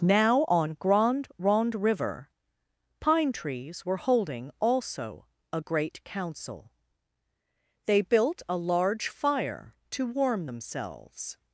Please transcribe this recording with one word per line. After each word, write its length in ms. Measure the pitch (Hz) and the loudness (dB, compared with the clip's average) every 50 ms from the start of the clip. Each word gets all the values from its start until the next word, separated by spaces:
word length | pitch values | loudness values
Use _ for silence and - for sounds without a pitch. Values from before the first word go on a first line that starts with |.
| 170 | 4
Now 440 | 180 196 214 214 220 240 269 311 | 4 4 6 6 6 6 4 4
on 300 | - 175 170 156 156 156 _ | 4 2 2 2 0 -4 _
Grande 480 | - 190 196 208 220 240 254 277 269 - - | 2 4 4 6 4 4 2 -2 -4 -8 -12
Ronde 380 | - 180 196 208 214 226 233 226 | -2 0 2 2 2 2 0 -2
River, 540 | 202 196 220 220 165 131 104 85 82 139 _ _ _ _ _ _ _ _ _ _ _ _ _ _ _ | 0 0 0 0 0 -2 -4 -4 -8 -14 _ _ _ _ _ _ _ _ _ _ _ _ _ _ _
Pine 320 | - 302 320 330 320 277 240 | 2 2 2 4 2 0 -2
Trees 520 | - - 151 131 123 127 147 175 - - | -4 -6 -6 -6 -6 -8 -12 -14 -8 -4
were 120 | 185 190 | -4 -4
holding 520 | 180 - - 254 233 196 156 135 117 123 139 _ _ | -2 2 2 4 4 2 0 -6 -8 -8 -12 _ _
also 680 | - 233 254 262 - - - - 123 110 85 - - _ _ _ _ _ | 0 2 2 0 -2 -6 -8 -8 -8 -8 -10 -14 -18 _ _ _ _ _
a 80 | - | -6
great 460 | 160 156 - 165 156 151 - - - _ | -6 -4 -2 -2 -2 -2 -2 -6 -14 _
council. 680 | - - 202 185 170 151 - - - 107 80 - - _ _ _ _ _ _ _ _ _ _ _ _ _ _ _ _ _ _ _ _ _ _ _ | -10 -8 -6 -6 -6 -8 -10 -12 -12 -12 -14 -16 -20 _ _ _ _ _ _ _ _ _ _ _ _ _ _ _ _ _ _ _ _ _ _ _
They 160 | - 208 202 | 2 2 2
built 420 | 196 _ 240 220 220 285 359 - - | 4 _ 4 4 4 2 -2 -6 -6
a 80 | - 180 | -4 -4
large 520 | 180 170 175 175 175 180 196 220 220 - | -2 0 0 0 2 2 0 -2 -2 -6
fire 680 | - - - - 285 285 262 170 123 98 58 - 113 _ _ _ _ | -10 -6 0 0 0 0 0 -2 -4 -6 -8 -14 -20 _ _ _ _
to 160 | - - 262 | -6 -4 -4
warm 400 | 233 240 277 277 262 233 196 165 | -4 -2 0 0 0 0 -2 -4
themselves. 920 | 143 120 117 107 - - 139 110 92 71 55 53 - _ - - - - _ _ _ | -6 -8 -10 -10 -8 -6 -6 -6 -6 -8 -12 -16 -20 _ -14 -14 -14 -14 _ _ _